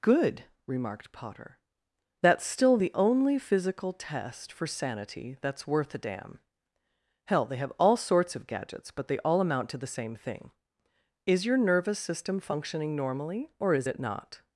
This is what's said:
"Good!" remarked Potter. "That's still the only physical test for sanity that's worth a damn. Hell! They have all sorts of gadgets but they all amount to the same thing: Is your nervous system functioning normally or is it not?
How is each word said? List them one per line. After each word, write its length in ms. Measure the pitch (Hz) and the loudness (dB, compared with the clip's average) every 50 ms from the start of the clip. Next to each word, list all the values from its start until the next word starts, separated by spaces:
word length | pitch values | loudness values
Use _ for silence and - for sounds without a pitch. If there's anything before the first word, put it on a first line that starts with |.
"Good!" 440 | - 214 247 330 311 139 110 - - _ _ _ _ | 6 6 4 6 4 0 -2 -4 -16 _ _ _ _
remarked 460 | - 131 127 123 107 101 - - - | -6 -4 -4 -4 -6 -8 -10 -14 -20
Potter. 480 | - - 131 107 95 - - - - _ _ _ _ _ _ _ _ _ _ _ _ _ | -16 -12 -12 -12 -12 -14 -18 -20 -20 _ _ _ _ _ _ _ _ _ _ _ _ _
"That's 240 | - 175 - - - | 6 6 6 6 0
still 320 | - - - 262 254 254 | -10 0 4 6 6 6
the 160 | 220 190 - - | 6 4 0 2
only 440 | - 190 220 254 262 269 277 285 | 4 4 4 4 4 4 2 2
physical 540 | 269 - - 202 190 180 190 185 - - 185 | 0 0 0 0 0 2 -2 -4 -4 -8 -8
test 600 | 185 _ - - 151 131 104 123 123 - - - | -8 _ -10 -8 -6 -6 -6 -8 -10 -14 -18 -18
for 140 | - - 165 | -8 -8 -6
sanity 720 | 151 - - - 131 113 104 104 - - 117 - 120 135 - | -6 -4 -4 -4 -4 -4 -4 -8 -10 -10 -12 -10 -12 -10 -6
that's 260 | - 139 139 - - | -6 -6 -6 -6 -4
worth 260 | - 147 151 147 - - | -2 0 0 0 -2 -8
a 40 | |
damn. 420 | - - 110 98 98 - - - - _ _ _ _ _ _ _ _ _ _ _ _ _ _ _ _ _ | -8 -6 -6 -8 -8 -12 -14 -18 -20 _ _ _ _ _ _ _ _ _ _ _ _ _ _ _ _ _
Hell! 200 | - 196 156 117 | 0 0 0 0
They 120 | 110 135 | 0 -4
have 160 | 123 139 139 - | -8 -8 -8 0
all 200 | - 170 196 233 | 4 6 6 6
sorts 380 | 233 - - 185 175 180 180 - | 4 2 2 4 4 4 2 -6
of 120 | 117 - | -12 -8
gadgets 440 | - 113 95 - - - - _ - | -8 -8 -8 -8 -10 -12 -16 _ -12
but 180 | _ - 131 - | _ -10 -4 -4
they 100 | 139 - | -4 -2
all 220 | - 156 165 185 | 0 2 2 2
amount 280 | 190 170 143 127 117 120 | 2 2 0 -2 -2 -4
to 60 | - | -8
the 100 | 127 131 | -10 -10
same 280 | 123 - - 117 113 117 | -8 -8 -8 -8 -8 -10
thing: 360 | - - 127 113 - - - _ _ _ _ _ _ _ _ _ _ _ _ _ _ _ | -10 -10 -10 -10 -10 -14 -20 _ _ _ _ _ _ _ _ _ _ _ _ _ _ _
Is 200 | - 180 180 185 | 2 2 2 2
your 120 | 233 254 | 2 2
nervous 420 | 262 240 190 180 180 180 208 208 - | 4 4 4 4 4 2 0 -4 -4
system 400 | - - 170 - - - 190 196 | -4 -6 -6 -4 -4 -4 -4 -4
functioning 560 | - - 151 151 147 - - 156 151 151 151 | -4 -4 -4 -4 -4 -6 -6 -4 -4 -2 -2
normally 560 | 147 139 131 131 139 147 160 185 226 294 - _ _ | -2 -2 -2 -4 -4 -6 -6 -6 -8 -8 -10 _ _
or 160 | 196 190 160 | 0 2 2
is 140 | 135 123 | 2 2
it 120 | 131 - - | -2 -4 -4
not? 440 | 131 113 101 - - _ - - _ _ _ | -4 -4 -4 -6 -8 _ -20 -20 _ _ _